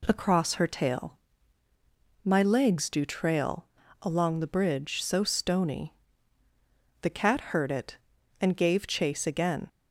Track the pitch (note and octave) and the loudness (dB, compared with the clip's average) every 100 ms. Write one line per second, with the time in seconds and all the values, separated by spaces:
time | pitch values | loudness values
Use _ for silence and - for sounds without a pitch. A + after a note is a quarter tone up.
0 | - G#3 - F3 D#3+ - E3+ - C3+ B2 | 0 0 2 2 2 0 -2 0 -2 -2
1 | - _ _ _ _ _ _ _ _ _ | -6 _ _ _ _ _ _ _ _ _
2 | _ _ F#3+ F#3+ G3 A#3+ C4+ E3 - D3+ | _ _ 2 4 4 4 4 2 0 -2
3 | C#3+ - E3 D#3+ C3+ - _ _ _ - | -2 -2 0 0 0 -6 _ _ _ -8
4 | F#3 E3+ E3+ D#3+ D#3+ F#3 F#3+ C#3 D3 - | -4 0 0 0 -2 0 0 -2 -4 -6
5 | - F3+ G#3 - - F3+ E3+ - D#3 _ | -2 0 0 -2 0 0 0 -4 -10 _
6 | _ _ _ _ _ _ _ _ _ _ | _ _ _ _ _ _ _ _ _ _
7 | F3 - G#3 C4 - E3+ C3+ C3+ - - | -6 0 2 0 0 -2 0 -4 -6 -18
8 | _ _ _ _ F#3 F3+ E3+ F#3+ - - | _ _ _ _ 0 2 2 2 -2 -2
9 | D3+ D3 - D3+ F3 D3 - _ _ | -2 -2 -4 -2 -2 -2 -8 _ _